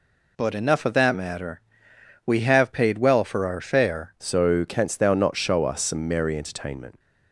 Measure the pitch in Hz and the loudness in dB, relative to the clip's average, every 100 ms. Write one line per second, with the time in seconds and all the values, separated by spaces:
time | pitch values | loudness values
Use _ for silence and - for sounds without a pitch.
0 | _ _ _ - 113 104 123 156 123 131 | _ _ _ -4 -4 -2 0 0 2 2
1 | 127 95 90 87 90 80 _ _ _ - | 2 0 -6 -6 -8 -12 _ _ _ -20
2 | - _ - 117 120 135 123 - 113 107 | -20 _ -2 0 4 4 4 2 0 2
3 | 131 123 98 104 92 90 - 135 113 80 | 2 2 0 -4 -4 -6 -2 0 2 -2
4 | 80 _ - 90 87 87 87 - 107 - | -10 _ -2 2 4 2 0 -2 -2 2
5 | 101 95 98 - - 90 69 69 - 80 | 2 4 2 0 -2 0 0 -4 -6 -4
6 | 82 82 80 78 76 - 71 69 62 - | -2 -2 -2 -4 -8 -10 -10 -10 -14 -20
7 | _ _ _ | _ _ _